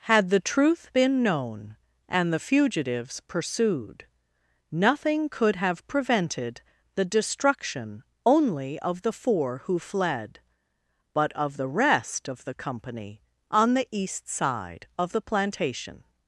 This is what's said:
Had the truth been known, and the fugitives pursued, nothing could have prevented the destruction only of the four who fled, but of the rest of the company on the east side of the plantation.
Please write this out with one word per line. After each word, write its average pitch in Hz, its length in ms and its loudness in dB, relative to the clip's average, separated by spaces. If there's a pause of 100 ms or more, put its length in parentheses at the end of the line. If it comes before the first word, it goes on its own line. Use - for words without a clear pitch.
Had 214 240 4
the 196 100 4
truth 302 540 2
been 262 300 4
known, 113 520 -2 (320)
and 175 260 2
the 160 60 0
fugitives 139 840 0
pursued, 170 840 -2 (640)
nothing 294 580 2
could 214 280 0
have 180 300 -4
prevented 180 760 -2 (340)
the 196 100 0
destruction 180 960 -2 (220)
only 202 540 2
of 175 220 -4
the 226 120 -2
four 143 520 0
who 180 120 0
fled, 160 600 -4 (760)
but 151 200 0
of 143 240 -4
the 135 100 -2
rest 165 600 0
of 131 160 -10
the 131 80 -8
company 117 680 -8 (300)
on 220 220 4
the 262 180 0
east - 380 -6
side 107 580 -4 (100)
of 175 140 -2
the 220 100 -2
plantation. 196 840 -4 (240)